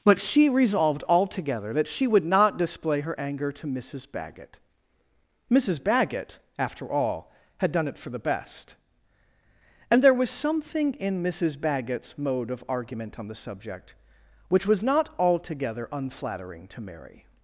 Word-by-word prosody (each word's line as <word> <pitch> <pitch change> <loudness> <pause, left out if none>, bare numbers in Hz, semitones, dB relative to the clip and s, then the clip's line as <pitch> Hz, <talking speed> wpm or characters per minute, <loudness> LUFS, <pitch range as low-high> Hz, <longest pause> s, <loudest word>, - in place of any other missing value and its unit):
But 205 -3 +7
she 295 0 +6
resolved 200 - +3
altogether 150 - +1
that 155 - +1
she 265 - 0
would 205 -8 +5
not 195 +4 +5
display 160 -3 -1
her 165 +3 -6
anger 140 0 -4
to 145 +2 -11
Missus 130 0 -7
Baggett. 140 - -12 0.9
Missus 235 - +3
Baggett, 250 - 0 0.2
after - - -5
all, - - -1 0.3
had - - 0
done - - 0
it - - -7
for - - -11
the - - -7
best. - - -5 1.2
And 245 +3 +7
there 270 -1 +10
was 255 -1 +1
something 300 -2 -1
in 195 -2 -3
Missus 170 -3 -1
Baggett's 135 -3 -3
mode 130 -4 -2
of 125 -1 -6
argument 120 -3 -6
on 110 -2 -9
the 110 - -11
subject 100 -2 -11 0.5
which 185 +2 +3
was 210 -1 +3
not 290 +6 +2
altogether 155 -10 0
unflattering 105 - -8
to 115 - -14
Mary. 90 -6 -15
155 Hz, 150 wpm, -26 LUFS, 130-205 Hz, 1.2 s, there